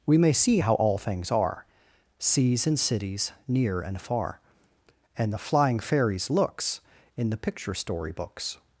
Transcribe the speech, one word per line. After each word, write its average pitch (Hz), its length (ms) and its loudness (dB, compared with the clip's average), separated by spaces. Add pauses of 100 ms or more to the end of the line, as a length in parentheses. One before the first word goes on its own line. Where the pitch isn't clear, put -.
We 151 120 6
may 165 160 6
see 220 280 4
how 110 180 4
all 104 220 2
things 92 340 -4
are, 104 340 0 (540)
Seas 123 460 2
and 156 140 2
cities, 101 520 -4 (160)
near 120 320 0
and 95 220 -6
far, - 380 -4 (760)
And 110 160 0
the 107 60 -4
flying 139 420 2
fairies' 113 500 0
looks, - 500 -2 (360)
In 117 140 0
the 107 80 -2
picture - 360 -6
story 82 400 -6
books. - 460 -10 (220)